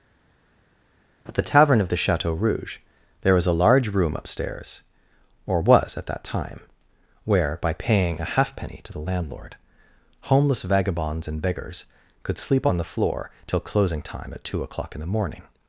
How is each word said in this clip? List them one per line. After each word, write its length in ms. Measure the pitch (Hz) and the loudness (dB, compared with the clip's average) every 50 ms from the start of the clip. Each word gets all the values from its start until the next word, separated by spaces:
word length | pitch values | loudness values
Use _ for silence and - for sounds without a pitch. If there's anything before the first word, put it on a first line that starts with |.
| _ _ _ _ _ _ _ _ _ _ _ _ _ _ _ _ _ _ _ _ _ _ _ _ _ | _ _ _ _ _ _ _ _ _ _ _ _ _ _ _ _ _ _ _ _ _ _ _ _ _
At 80 | - - | -4 -4
the 80 | - | -4
tavern 380 | 95 - - 147 151 143 135 110 | -2 4 6 6 6 8 6 4
of 80 | 95 87 | 4 2
the 80 | - | 0
Chateau 360 | 87 - - 87 82 - 85 | -2 0 0 0 0 0 -2
Rouge 460 | 80 82 104 113 82 - - - - - _ _ _ _ _ _ _ _ | -2 0 0 0 -2 -2 -6 -10 -14 -16 _ _ _ _ _ _ _ _
there 120 | - 95 95 | 2 4 4
was 120 | 90 82 | 4 4
a 60 | 90 | 2
large 360 | 87 82 87 104 127 135 123 110 | 2 4 6 6 6 4 2 0
room 260 | 98 98 87 78 - | 0 0 0 0 -2
upstairs, 680 | - - - - - - - - - - - - - _ _ _ _ _ _ _ _ _ _ _ _ _ | -6 -8 -8 -6 -6 -6 -6 -6 -10 -10 -12 -12 -14 _ _ _ _ _ _ _ _ _ _ _ _ _
or 140 | - 95 85 | -2 -2 0
was 360 | 87 113 127 98 - - - | 6 6 6 6 6 0 -6
at 100 | - 80 | -6 -6
that 160 | - - - | -6 -8 -8
time, 380 | - - - 95 76 - - - - _ _ _ _ _ _ _ _ _ _ _ _ | -8 -6 -6 -6 -6 -6 -10 -14 -18 _ _ _ _ _ _ _ _ _ _ _ _
where, 340 | 107 104 92 80 71 76 - | 2 2 4 4 2 -2 -2
by 120 | - 82 | -2 -2
paying 480 | 80 - - - 110 101 92 87 82 - | -2 -2 0 2 2 2 2 0 -2 -4
a 40 | 80 | -6
halfpenny 560 | - - 135 139 - - - - 85 - - - | -2 0 0 0 0 -2 -10 -10 -10 -10 -12 -14
to 80 | - | -10
the 60 | - 76 | -10 -6
landlord, 580 | 80 92 92 90 85 73 60 53 - - - _ _ _ _ _ _ _ _ _ _ _ _ _ | -4 -2 -2 -2 -2 -4 -8 -12 -14 -16 -18 _ _ _ _ _ _ _ _ _ _ _ _ _
homeless 400 | - - 135 139 147 143 131 - | -2 2 2 4 4 2 0 -2
vagabonds 640 | - 90 98 98 92 98 85 85 80 78 78 82 80 | 0 2 2 2 2 0 -2 -2 -2 -2 -2 -4 -4
and 140 | 76 78 78 | -4 -6 -2
beggars 460 | 78 92 87 - - - - - - _ _ _ _ _ _ _ | -2 -2 -4 -4 -8 -6 -6 -6 -6 _ _ _ _ _ _ _
could 160 | _ - 90 - | _ -6 -4 -4
sleep 280 | - - 135 131 - | 0 2 0 2 4
on 100 | 143 90 | 2 0
the 80 | 87 87 | 0 -2
floor 460 | - - 113 104 87 - - - - _ _ - | -4 -2 -2 0 0 0 -4 -8 -10 _ _ -6
till 140 | - - 87 | -2 -2 -2
closing 420 | - - - 104 101 82 85 76 | -2 0 2 2 2 2 0 -4
time 300 | - - - 67 - - 62 | -6 -8 -10 -10 -10 -10 -12
at 100 | - _ | -8 _
two 180 | - - 85 | -4 -4 -4
o'clock 320 | 67 - - - 67 - - | -6 -4 -6 -8 -8 -8 -8
in 60 | 71 | -8
the 60 | 78 | -4
morning. 360 | 85 101 110 101 80 67 - - _ _ _ _ | -2 -2 -2 -2 -2 -4 -10 -16 _ _ _ _